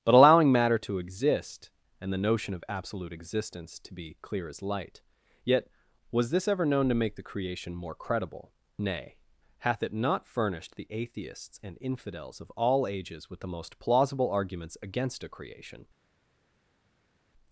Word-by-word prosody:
But 115 - +7
allowing 150 +2 +12
Matter 120 -2 +5
to 105 -2 -4
exist, 90 +1 -1 0.3
and 95 - -5
the 95 - -1
notion 105 0 0
of 85 - -12
absolute 95 -3 -7
existence 85 0 -7
to - - -17
be 85 -4 -12
clear 95 -6 -5
as 75 - -11
light; 100 -2 -6 0.4
yet, - - +3 0.4
was 120 0 +1
this 185 +3 +1
ever 195 -4 +2
known 140 -3 +3
to 125 - +3
make 115 -3 0
the - - -11
creation 90 -2 -7
more 85 -2 -8
credible? - - -4 0.3
Nay, 95 -4 -4 0.4
hath - - -1
it - - -2
not 115 +5 0
furnished 105 -9 -3
the - - -11
atheists 115 +2 -8
and 95 -5 -12
infidels 130 -1 -7
of - - -15
all 130 +3 +3
ages 95 -5 -8
with - - -14
the 95 - -9
most 85 -2 -10
plausible 130 +1 +3
arguments 90 -4 -4
against 125 +6 -4
a - - -9
creation? - - -15
105 Hz, 160 wpm, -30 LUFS, 90-125 Hz, 0.4 s, allowing